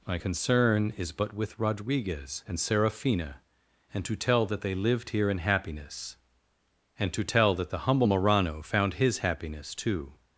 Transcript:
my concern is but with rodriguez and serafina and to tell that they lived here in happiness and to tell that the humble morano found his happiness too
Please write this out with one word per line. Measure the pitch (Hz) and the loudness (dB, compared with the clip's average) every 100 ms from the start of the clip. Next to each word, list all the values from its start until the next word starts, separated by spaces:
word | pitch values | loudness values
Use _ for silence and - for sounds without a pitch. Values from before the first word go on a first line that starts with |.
my | - | -4
concern | 90 98 92 - 123 120 107 107 104 | -4 -2 -4 2 4 4 4 0 -2
is | 85 | -6
but | - 104 | -2 -4
with | 101 107 - | -2 -6 -2
rodriguez | 110 104 104 139 95 76 69 - - | -2 -2 -2 -2 -2 -6 -8 -14 -8
and | 90 | -6
serafina | - 107 107 - 139 95 76 71 _ _ _ _ _ | 0 2 2 0 -2 0 -4 -12 _ _ _ _ _
and | 101 | -6
to | 90 | -4
tell | 107 - 120 | -2 2 2
that | 107 104 | 2 -2
they | 101 | -2
lived | 95 107 123 - | 0 0 0 -2
here | 107 101 | 0 0
in | 95 | 0
happiness | 87 98 - 78 71 - - - _ _ _ _ _ _ _ - | 2 2 0 -10 -10 -14 -14 -16 _ _ _ _ _ _ _ -4
and | 98 | -2
to | - | -2
tell | 101 117 107 | 2 6 6
that | 90 87 | 4 -2
the | 90 | -2
humble | - 135 | 0 4
morano | 117 95 101 104 87 78 | 4 4 4 4 2 -4
found | - 104 101 | -2 0 0
his | - 131 107 | 2 0 2
happiness | 92 82 78 78 - | -2 -2 -6 -8 -10
too | - 117 92 69 - _ | -4 -2 -2 -4 -16 _